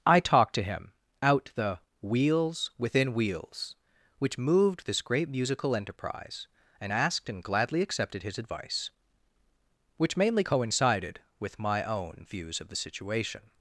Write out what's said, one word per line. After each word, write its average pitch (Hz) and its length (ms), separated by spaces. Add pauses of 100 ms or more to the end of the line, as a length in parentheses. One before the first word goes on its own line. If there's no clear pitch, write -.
I 170 140
talked 135 360
to 110 80
him 90 300 (280)
out 139 340
the 104 240 (220)
"wheels 151 760
within 127 360
wheels" 107 640 (420)
which - 200
moved 180 480
this - 160
great 143 280
musical 131 460
enterprise, - 720 (320)
and 101 140
asked 131 380
and 95 140
gladly 117 380
accepted 104 420
his 104 160
advice, - 520 (1040)
which - 180
mainly 214 280
coincided 113 800 (180)
with 101 200
my 104 240
own 101 460
views 82 320
of - 80
the - 60
situation. - 760 (120)